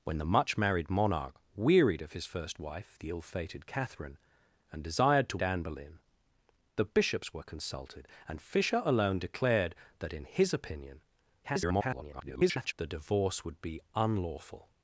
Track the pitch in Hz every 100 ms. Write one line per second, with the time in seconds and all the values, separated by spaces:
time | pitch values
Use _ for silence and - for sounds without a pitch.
0 | - 78 78 113 147 - 101 90 78 95
1 | 104 82 69 - _ 101 117 185 131 78
2 | 76 - - 90 78 - 76 80 - -
3 | 101 85 - 92 82 - - 135 127 -
4 | 71 71 _ _ _ _ _ 80 78 -
5 | 131 143 - 95 92 92 80 71 71 82
6 | _ _ _ _ _ _ _ - 104 -
7 | 196 - - 80 - 78 - 71 65 -
8 | - - - 78 - 196 196 233 196 120
9 | 101 92 - - 127 110 85 - - _
10 | 80 80 71 - 185 151 - 76 69 67
11 | _ _ _ _ - - 85 95 127 -
12 | 73 71 - - 180 - - - 80 82
13 | - 104 95 - 85 73 87 80 _ 110
14 | 110 107 85 69 - - - _